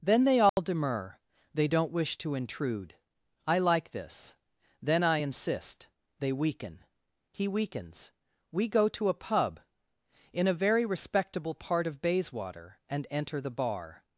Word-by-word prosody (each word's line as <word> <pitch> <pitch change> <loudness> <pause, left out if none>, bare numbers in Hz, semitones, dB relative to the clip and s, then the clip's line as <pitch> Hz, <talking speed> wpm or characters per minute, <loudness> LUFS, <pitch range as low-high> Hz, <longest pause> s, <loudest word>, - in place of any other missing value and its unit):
Then 220 +6 +6
they 265 -2 +6
all 200 -3 +7
demur. 135 - -2 0.4
They 150 0 +3
don't 160 0 +2
wish 165 -3 -1
to 155 -3 -3
intrude. 120 - -4 0.5
I 165 +3 +4
like 170 -3 +3
this. - - -12 0.5
Then 165 +3 +3
I 165 -2 +5
insist. 145 -4 -4 0.3
They 135 -1 -1
weaken. 135 - -3 0.5
He 200 - -2
weakens. 150 - -5 0.4
We 205 +7 0
go 210 -1 +5
to 215 -2 -1
a - - +4
pub. 215 +4 0 0.7
in 180 +1 +1
a 190 - +5
very 215 +7 +3
respectable 185 -4 -2
part 170 -1 -1
of 145 -4 -7
Bayswater 110 - -3
and 140 0 -4
enter 145 0 -3
the 135 -3 -7
bar. 90 -11 -4
160 Hz, 150 wpm, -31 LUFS, 135-190 Hz, 0.7 s, all